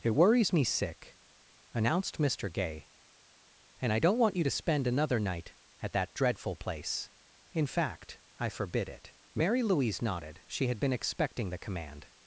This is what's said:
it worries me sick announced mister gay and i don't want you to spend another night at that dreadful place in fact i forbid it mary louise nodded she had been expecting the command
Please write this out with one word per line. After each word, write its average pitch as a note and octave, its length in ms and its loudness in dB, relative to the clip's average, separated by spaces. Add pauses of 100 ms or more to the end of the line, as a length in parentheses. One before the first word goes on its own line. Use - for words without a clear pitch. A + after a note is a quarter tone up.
it A2+ 120 4
worries G#3 360 6
me D#3+ 120 4
sick - 520 -4 (600)
announced B2+ 440 0
mister C#3 300 0
gay D#2+ 380 -4 (920)
and A2+ 140 0
i A2 60 2
don't G3 180 4
want A3+ 180 4
you E3+ 80 0
to C#3 60 2
spend C#3+ 380 0
another B2+ 320 2
night F#2 340 -4 (280)
at G#2+ 140 -6
that F#2 200 0
dreadful A#2 400 0
place - 560 -8 (400)
in D#3 160 0
fact - 540 -4 (180)
i A#2 100 -2
forbid G#2 400 -4
it - 260 -16 (200)
mary A3 300 2
louise C#3+ 360 2
nodded E2+ 460 -4
she - 220 -4
had A#2+ 100 -2
been C3+ 140 0
expecting - 580 -2
the F2 80 -4
command D#2 480 -8 (200)